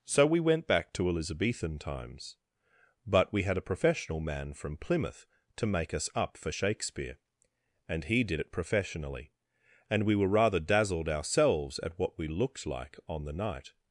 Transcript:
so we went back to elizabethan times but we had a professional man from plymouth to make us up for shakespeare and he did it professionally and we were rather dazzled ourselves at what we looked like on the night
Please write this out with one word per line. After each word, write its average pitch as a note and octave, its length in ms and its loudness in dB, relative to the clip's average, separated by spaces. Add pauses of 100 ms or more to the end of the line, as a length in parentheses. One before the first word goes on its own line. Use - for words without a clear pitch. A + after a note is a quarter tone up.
so - 220 6
we E3 140 4
went D#3+ 280 2
back F2 260 2
to F#2 140 0
elizabethan E2 720 -2
times C2 580 -10 (680)
but G2 260 4
we G2+ 120 2
had F#2+ 140 2
a F#2 100 -4
professional F#2 520 0
man D2 340 -4
from D2+ 240 -8
plymouth - 480 -4 (320)
to - 80 -2
make F2+ 280 -2
us - 220 -4
up A2 220 -4
for - 140 -6
shakespeare - 680 -4 (720)
and D#2+ 180 -4
he A2+ 180 2
did E2+ 180 -2
it - 120 -6
professionally D#2 800 -4 (560)
and G#2+ 160 2
we G#2+ 120 4
were G2+ 240 4
rather G#2 180 4
dazzled F2+ 500 2
ourselves D2+ 720 0
at - 180 -8
what - 200 -2
we D#2+ 100 -4
looked F#2+ 380 -4
like B1+ 320 -8 (100)
on D#2 160 -6
the D2 80 -8
night E2+ 400 -6 (180)